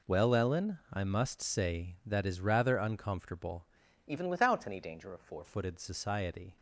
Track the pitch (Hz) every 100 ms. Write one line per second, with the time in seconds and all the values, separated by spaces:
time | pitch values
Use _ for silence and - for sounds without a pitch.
0 | - 92 117 120 120 156 208 185 - 98
1 | 98 101 127 - - - 90 85 87 87
2 | 113 101 98 90 98 110 123 123 107 107
3 | - 92 - 90 87 85 - _ _ _
4 | - 147 180 175 247 226 - 95 82 80
5 | 101 90 - 78 76 104 92 87 - 87
6 | 104 104 90 82 85 -